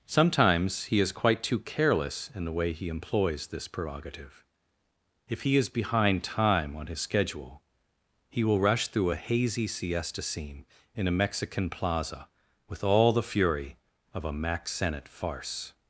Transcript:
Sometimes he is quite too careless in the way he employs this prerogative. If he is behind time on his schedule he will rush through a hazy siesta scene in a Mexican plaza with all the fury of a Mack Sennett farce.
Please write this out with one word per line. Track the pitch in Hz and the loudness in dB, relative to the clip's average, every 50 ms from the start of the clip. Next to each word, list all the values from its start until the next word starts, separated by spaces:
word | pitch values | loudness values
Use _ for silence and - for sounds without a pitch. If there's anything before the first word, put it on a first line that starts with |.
| _ | _
Sometimes | - - 151 160 175 - - 123 98 87 85 90 95 - - - | 2 4 4 4 6 6 6 6 6 6 4 2 -2 -2 -6 -4
he | - 110 101 | 0 2 2
is | 95 87 | 2 2
quite | - - - 117 117 - | 0 2 4 4 4 4
too | - - 127 107 | 0 -2 -2 -2
careless | - - - - 156 151 120 82 71 71 - - - - - | -4 -6 -2 0 2 4 4 2 0 -2 -6 -8 -12 -10 -8
in | 101 87 | -6 -6
the | 82 | -4
way | 80 85 85 87 82 | -2 0 0 -2 -2
he | 78 92 85 | -4 -6 -6
employs | 80 80 - - - 107 98 87 78 73 - | -6 -6 -6 -2 0 2 2 2 0 -4 -8
this | - - 76 - | -10 -10 -10 -10
prerogative. | - - - 85 76 71 73 69 71 69 69 67 67 - - _ _ _ _ _ _ _ _ _ _ _ _ _ _ _ _ _ | -8 -8 -6 -6 -6 -8 -10 -10 -12 -12 -12 -14 -16 -18 -20 _ _ _ _ _ _ _ _ _ _ _ _ _ _ _ _ _
If | - 117 - | -8 -8 -2
he | - 139 135 | 0 2 2
is | 139 120 - | 2 2 2
behind | _ 117 101 - 120 113 107 101 95 87 - | _ -4 -2 0 2 4 4 4 4 2 -2
time | - - - 110 107 98 85 78 73 73 | -4 0 2 4 4 4 4 0 -2 -8
on | 76 73 - | -10 -8 -8
his | 82 - | -8 -8
schedule | - - - 104 95 - - 76 67 64 64 - _ _ _ _ _ _ _ _ _ _ _ _ _ _ | -6 0 0 0 0 0 -4 -10 -12 -12 -16 -20 _ _ _ _ _ _ _ _ _ _ _ _ _ _
he | - 120 110 | -4 -2 2
will | 110 107 95 | 2 2 4
rush | 95 101 113 117 - | 4 4 2 2 -2
through | - - 110 95 87 | -2 0 0 0 2
a | 78 | 0
hazy | - - - 117 120 123 117 - 120 113 98 | -2 -2 -2 -2 0 0 -2 -2 -4 -6 -6
siesta | - - 101 87 85 85 82 - - - | -6 -6 -4 -4 -2 -4 -4 -6 -8 -8
scene | - - - 85 76 73 71 71 - _ _ _ _ _ _ | -8 -8 -8 -8 -8 -10 -12 -16 -18 _ _ _ _ _ _
in | 113 95 | -2 0
a | 90 | 0
Mexican | 90 90 101 101 - - 110 - - - 95 85 | 2 2 0 0 0 -6 -8 -6 -4 -4 -4 -4
plaza | - - 98 87 82 80 76 - 69 67 - _ _ _ _ _ _ _ _ _ | -4 -4 -2 -2 0 -2 -2 -4 -8 -14 -14 _ _ _ _ _ _ _ _ _
with | 95 - | -10 -4
all | - 98 101 107 113 120 | 2 4 6 6 6 6
the | 110 117 | 4 2
fury | - - - 104 95 85 78 73 69 69 - _ _ _ _ _ _ _ | -2 0 0 2 2 2 2 -2 -6 -10 -14 _ _ _ _ _ _ _
of | - 92 76 | -10 -6 -6
a | 78 | -4
Mack | 73 76 78 82 85 82 - | -4 -4 -2 -4 -4 -4 -6
Sennett | - - - 95 85 76 73 - - | -10 -6 -4 -2 -4 -4 -6 -10 -16
farce. | - - - 82 71 - - - - - - - _ _ _ | -10 -6 -6 -6 -6 -6 -10 -12 -10 -12 -12 -14 _ _ _